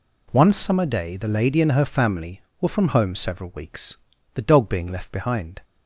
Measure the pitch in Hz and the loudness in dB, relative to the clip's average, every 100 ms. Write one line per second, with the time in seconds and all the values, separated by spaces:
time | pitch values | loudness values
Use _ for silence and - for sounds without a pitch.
0 | _ _ - 120 175 202 - 185 170 110 | _ _ -2 4 6 4 0 0 0 -2
1 | 85 95 107 107 123 151 156 135 143 - | -4 -6 -4 0 2 2 2 2 0 0
2 | 117 90 82 92 _ _ 180 - 175 123 | 0 -2 -8 -14 _ _ -4 0 2 2
3 | 98 92 - 90 90 78 - - - - | 2 -2 -4 -4 -10 -12 -12 -8 -8 -8
4 | _ _ _ - 113 151 104 92 87 90 | _ _ _ -8 4 4 4 -4 -4 -8
5 | - 95 123 120 82 95 _ _ | -8 -8 -4 -6 -6 -16 _ _